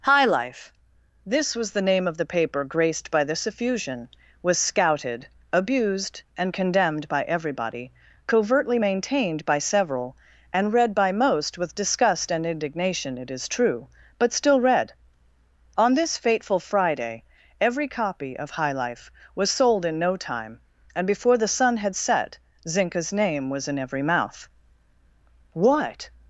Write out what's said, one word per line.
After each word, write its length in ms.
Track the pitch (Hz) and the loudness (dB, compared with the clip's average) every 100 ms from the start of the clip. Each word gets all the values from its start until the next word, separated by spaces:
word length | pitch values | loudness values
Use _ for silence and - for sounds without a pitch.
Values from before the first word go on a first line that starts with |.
"High 220 | - 277 | 6 6
Life," 480 | 254 143 123 - - _ _ _ _ _ 190 | 6 2 -2 -12 -20 _ _ _ _ _ -2
this 280 | 269 - | -2 0
was 180 | 233 214 | -4 -4
the 80 | 208 | 0
name 260 | 190 190 180 | 2 2 0
of 100 | 160 | -4
the 80 | |
paper 380 | 160 180 156 143 | -2 0 0 -2
graced 480 | 139 165 165 156 - | -2 0 0 0 -2
by 140 | 156 | 0
this 200 | 143 156 | 0 -2
effusion 640 | 220 - 240 240 - 123 120 _ _ _ | -6 -4 -4 -4 -6 -8 -12 _ _ _
was 160 | 175 175 | 0 0
scouted, 680 | - - 175 151 127 117 - _ _ | 0 2 2 2 -2 -8 -12 _ _
abused 720 | 175 190 262 214 196 190 - _ | 0 2 0 0 -2 -6 -10 _
and 160 | - 185 | -6 -4
condemned 560 | 175 185 185 175 151 151 | -2 0 2 2 0 -4
by 140 | 143 | -4
everybody, 720 | 135 165 160 127 113 120 127 _ - - | -2 -4 -4 -6 -8 -8 -16 _ -20 -14
covertly 540 | - 226 208 262 220 240 | 0 0 4 0 2 0
maintained 680 | 202 190 - 277 202 156 | 0 -2 -2 -2 -2 -2
by 140 | 156 147 | 0 -2
several, 560 | - 202 175 131 123 - _ - _ | 2 0 0 -4 -6 -12 _ -20 _
and 200 | 185 208 | -2 2
read 220 | 233 240 | 4 2
by 160 | 202 190 | 2 2
most 480 | 196 262 160 - - | 2 2 2 -2 -6
with 160 | 175 | -6
disgust 560 | - 202 - 240 170 - | -4 -4 2 2 2 -2
and 160 | 165 165 | -2 -2
indignation 720 | 160 147 156 185 175 139 127 | -4 -6 -2 -4 -2 -6 -8
it 100 | 127 | -8
is 200 | 131 - | -10 -8
true, 400 | - 240 120 - - - _ | 0 0 0 -8 -20 -20 _
but 140 | 240 | 0
still 280 | - 294 277 | 2 4 4
read. 320 | 254 226 107 - _ _ _ _ _ _ _ - | 6 2 0 -8 _ _ _ _ _ _ _ 0
On 160 | 233 | 2
this 240 | 262 330 - | 4 0 -2
fateful 420 | 233 226 - 190 | 0 0 0 -2
Friday 640 | - 202 180 139 117 113 _ _ _ _ | 0 0 2 0 -6 -8 _ _ _ _
every 300 | 226 247 294 | 0 0 -4
copy 500 | - 208 - 135 127 | -2 -4 -4 -10 -8
of 120 | 147 | -8
"High 220 | - 151 | -2 -2
Life" 380 | 135 123 120 - - - | 0 -4 -6 -18 -20 -14
was 160 | - 196 | -4 -2
sold 360 | - 247 214 170 | 2 4 4 0
in 120 | 160 | 0
no 200 | 175 185 | -2 -2
time, 420 | - 120 110 113 _ _ _ | -6 -8 -8 -16 _ _ _
and 120 | 165 185 | -4 -2
before 320 | 202 240 247 | 0 2 4
the 100 | 214 | 2
sun 300 | - 254 233 | 2 0 2
had 180 | 202 185 | -4 -4
set 400 | - 190 - - _ _ 165 | 0 0 -2 -10 _ _ -4
Zinka's 460 | 170 175 175 160 | -2 0 -2 -4
name 340 | 202 208 147 131 | 0 0 0 -4
was 180 | 139 139 | -6 -4
in 120 | 143 | -4
every 240 | 131 135 | -4 -2
mouth. 440 | 143 170 107 - - _ _ _ _ _ _ _ _ _ _ | 0 0 0 -6 -20 _ _ _ _ _ _ _ _ _ _
What 560 | 165 214 294 139 - - - | 2 4 4 0 -8 -18 -18